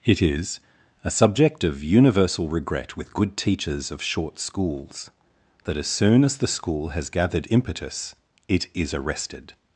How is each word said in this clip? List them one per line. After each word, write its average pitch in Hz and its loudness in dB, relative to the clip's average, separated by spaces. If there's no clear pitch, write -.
It, 104 4
is 80 -2
a 85 -4
subject 123 4
of 73 -2
universal 95 4
regret 76 -6
with 78 -12
good 101 -2
teachers 76 -2
of 71 -10
short - -6
schools, - -6
that 78 -4
as 73 -6
soon 113 4
as 139 0
the - -2
school 78 -6
has 78 -6
gathered 87 -2
impetus, - -4
it 90 0
is 82 -4
arrested. 69 -8